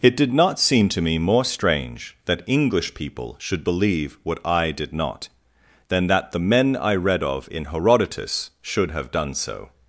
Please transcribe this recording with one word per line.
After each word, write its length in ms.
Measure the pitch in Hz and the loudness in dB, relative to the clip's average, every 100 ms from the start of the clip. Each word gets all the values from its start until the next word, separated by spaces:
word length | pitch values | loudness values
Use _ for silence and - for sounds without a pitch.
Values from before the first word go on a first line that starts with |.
It 160 | 127 127 | 4 4
did 160 | 139 | 2
not 260 | 135 175 - | 4 2 2
seem 300 | - 127 101 | 2 4 2
to 120 | - | 2
me 180 | 82 80 | 0 0
more 260 | 85 117 | 2 2
strange 720 | 123 - 92 73 64 60 - _ | 0 -2 0 0 -4 -12 -16 _
that 160 | - 87 - | -4 -4 0
English 480 | 135 139 92 - | 0 2 0 -2
people 400 | - 71 - 60 57 | -8 -10 -8 -12 -12
should 260 | - 87 | -6 -4
believe 540 | 73 87 104 85 71 - | -2 0 0 0 -4 -8
what 160 | 82 82 | -6 -6
I 280 | 85 85 82 | 0 0 0
did 220 | 76 71 | -4 -6
not, 360 | 80 76 50 - _ _ _ _ _ _ | -4 -4 -6 -16 _ _ _ _ _ _
than 180 | 92 90 | 0 4
that 240 | 95 - | 2 2
the 80 | 87 | -2
men 360 | 90 123 135 | 2 4 2
I 200 | 131 104 | 0 0
read 260 | 98 92 90 | 0 0 0
of 260 | 76 67 - | 0 -4 -6
in 160 | 80 | -10
Herodotus 840 | 73 80 95 120 98 - 50 - - _ | -6 0 4 4 2 -4 -6 -8 -8 _
should 300 | - - 90 | -4 -2 0
have 200 | 80 64 | -2 -4
done 220 | 82 73 | -4 -2
so. 360 | 67 - 50 50 _ | -6 -8 -10 -14 _